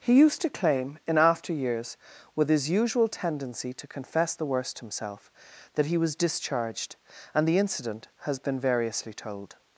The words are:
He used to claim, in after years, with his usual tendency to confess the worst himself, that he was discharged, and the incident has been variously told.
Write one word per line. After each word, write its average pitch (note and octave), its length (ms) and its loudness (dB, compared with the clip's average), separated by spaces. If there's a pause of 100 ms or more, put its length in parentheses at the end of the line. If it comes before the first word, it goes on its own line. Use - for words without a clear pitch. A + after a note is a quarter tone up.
He B3 140 6
used D4 240 6
to D#4 80 -2
claim, C#3+ 560 0
in D#3+ 140 2
after E3 340 4
years, B2 420 -2 (400)
with D3+ 140 2
his D3+ 220 2
usual A3+ 360 2
tendency C#3 640 -6
to - 140 -12
confess D#3+ 500 -2
the D#3+ 120 -4
worst C3 340 -4
himself, G#2 500 -10 (460)
that D3 120 0
he E3+ 100 -2
was D#3+ 180 0
discharged, B2 800 -4 (400)
and D#3 120 4
the E3 120 4
incident A#2+ 480 -4 (120)
has C#3 200 -4
been C3+ 220 -2
variously A#2 520 -2
told. G2+ 440 -12 (220)